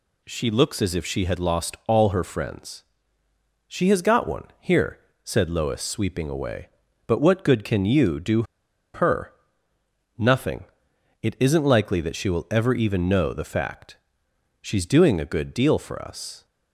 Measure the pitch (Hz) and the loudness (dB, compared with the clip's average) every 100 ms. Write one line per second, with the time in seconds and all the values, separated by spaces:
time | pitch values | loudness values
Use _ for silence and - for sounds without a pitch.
0 | _ _ - - 120 107 160 - 101 87 | _ _ -16 -4 -2 2 2 2 -2 -2
1 | - 104 90 87 87 85 - - - 110 | -4 -4 -2 0 0 -2 -4 -10 0 2
2 | 107 92 82 87 67 - - - _ _ | 4 0 -4 -6 -8 -10 -18 -20 _ _
3 | _ _ _ _ _ _ _ - 180 196 | _ _ _ _ _ _ _ -2 2 2
4 | 175 233 - 62 - _ - 170 78 - | 2 2 0 -8 -10 _ 0 2 2 -6
5 | _ _ - 117 85 85 73 60 - - | _ _ -2 0 0 0 -2 -4 -8 -4
6 | 95 87 78 67 64 50 87 _ _ _ | -4 -4 -6 -6 -8 -10 -14 _ _ _
7 | - 113 156 185 - 120 - 107 95 147 | -2 2 4 2 2 2 2 0 2 4
8 | 107 73 92 110 110 _ _ _ _ - | 2 0 0 0 -2 _ _ _ _ -2
9 | 170 - - _ _ _ _ _ _ _ | -2 -2 -6 _ _ _ _ _ _ _
10 | _ - 110 127 - 64 - _ _ _ | _ -2 2 2 0 -8 -14 _ _ _
11 | _ _ 110 - 131 165 143 117 98 92 | _ _ -6 0 2 2 4 2 2 -2
12 | 78 60 101 85 - 107 120 117 110 95 | -2 -4 -2 -2 0 0 0 0 0 0
13 | 90 98 73 62 76 92 65 - - - | 2 2 0 -4 -6 -4 -6 -8 -20 -20
14 | _ _ _ _ _ _ - 101 85 143 | _ _ _ _ _ _ -4 -4 2 4
15 | 180 90 73 85 69 71 143 104 - - | 6 4 -2 -4 -4 -2 0 0 -4 -12
16 | - - - - _ _ _ | -12 -14 -16 -16 _ _ _